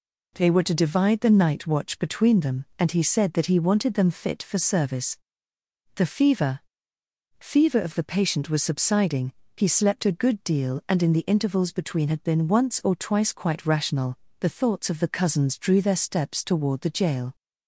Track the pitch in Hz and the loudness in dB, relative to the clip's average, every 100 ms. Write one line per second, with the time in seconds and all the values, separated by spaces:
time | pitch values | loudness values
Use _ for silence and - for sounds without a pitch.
0 | _ _ _ - 175 175 175 170 160 180 | _ _ _ 0 2 2 2 0 0 2
1 | 196 220 233 208 165 147 - 147 - - | 2 2 4 6 4 0 -2 -2 -2 -6
2 | 156 - 226 214 143 131 - - 170 170 | -6 0 2 4 0 -4 -8 -2 0 0
3 | 156 - 196 165 165 180 165 208 262 208 | 0 0 0 0 0 2 2 0 0 2
4 | 185 - - 151 - 190 - 185 139 127 | 0 0 -8 -8 -6 -4 -2 0 -2 -4
5 | - - _ _ _ _ _ _ _ - | -6 -10 _ _ _ _ _ _ _ -4
6 | 170 - 277 262 139 135 _ _ _ _ | -4 2 2 2 -2 -4 _ _ _ _
7 | _ _ _ _ - 285 320 233 165 - | _ _ _ _ -2 2 4 2 -2 -4
8 | 156 185 196 - 139 151 - 151 - 208 | -2 -2 0 -2 -2 -2 0 -2 0 2
9 | 190 139 127 - - - 190 - 202 - | 2 -2 -4 -8 -20 -2 0 2 2 2
10 | 208 170 247 214 - 151 131 131 - 185 | -2 0 0 0 -2 -2 -2 -6 -2 0
11 | 170 160 175 208 214 190 180 - 165 165 | 2 2 2 0 0 -2 -2 -4 -4 -2
12 | 147 156 - 160 160 214 254 - 196 180 | -2 -2 0 0 2 2 0 -2 -2 -4
13 | - 208 214 - 170 156 156 151 - 139 | -2 -2 -2 -2 -4 -4 0 0 0 -2
14 | 127 127 - _ 175 - 247 196 - 156 | -4 -6 -16 _ -4 0 -2 -2 -4 -4
15 | 170 - 175 147 139 - - 190 196 180 | -4 -2 -2 0 0 -2 2 2 2 -2
16 | - 175 143 - - 165 143 135 165 - | -2 -2 -4 -6 -4 -2 -2 -2 -4 -2
17 | 180 131 123 - _ _ | -2 -2 -6 -10 _ _